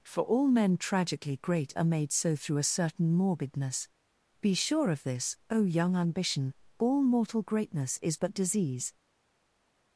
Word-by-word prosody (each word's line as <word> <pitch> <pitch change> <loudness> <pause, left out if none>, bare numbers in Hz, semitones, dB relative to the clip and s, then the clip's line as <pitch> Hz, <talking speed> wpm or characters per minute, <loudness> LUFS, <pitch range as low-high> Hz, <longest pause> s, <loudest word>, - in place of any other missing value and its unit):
For - - -2
all 260 +6 +2
men 215 -8 +5
tragically 160 -7 -2
great 160 -2 -2
are - - +1
made 155 -3 +1
so 165 -3 +2
through 145 +1 -3
a 145 - 0
certain 165 +2 +1
morbidness. 145 -7 -1 0.5
Be 205 -2 +3
sure 300 - +2
of 150 -3 -2
this, 130 -2 -3
O 225 -1 +2
young 175 -1 +2
ambition, 165 -6 -1 0.3
all 255 +5 +3
mortal 230 -3 +2
greatness 195 - -2
is 165 -4 -1
but 180 +5 -3
disease. 180 -10 -1
175 Hz, 150 wpm, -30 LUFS, 150-205 Hz, 0.5 s, men